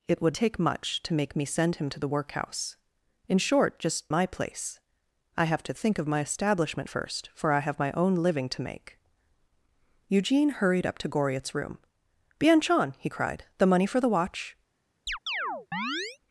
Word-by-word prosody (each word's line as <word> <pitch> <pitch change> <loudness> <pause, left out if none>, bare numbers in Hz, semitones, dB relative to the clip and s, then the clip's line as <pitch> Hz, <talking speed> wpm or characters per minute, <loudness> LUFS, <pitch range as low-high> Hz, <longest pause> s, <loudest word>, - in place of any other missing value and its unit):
It 170 0 +1
would 165 -1 +2
take 225 -4 0
much 170 - 0
to 170 - -3
make 145 -2 -1
me 145 -2 0
send 165 +4 +1
him 150 -3 -4
to - - -9
the 145 - -2
workhouse. 145 0 -4 0.5
In 190 - +4
short, 275 +9 +3
just 165 -2 -2
my 175 +4 +3
place. - - -6 0.6
I 170 - +3
have 155 -1 0
to 130 - -5
think 210 - 0
of 165 -3 -3
my 150 0 +1
establishment 170 +2 0
first, - - -5
for 160 - 0
I 145 - +5
have 145 0 -3
my 140 -1 0
own 180 +5 +2
living 165 -7 +1
to - - -4
make." - - -11 1.1
Eugene 270 +10 +4
hurried 185 -7 +2
up - - -4
to - - -4
Goriot's 140 -2 -1
room. 145 -1 -5 0.6
"Bianchon," 315 - +5
he 155 - -4
cried, - - -4
"the 195 - +6
money 185 +1 +5
for 255 +5 +1
the 260 - +4
watch?" 190 -3 -1
170 Hz, 175 wpm, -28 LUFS, 145-195 Hz, 1.1 s, the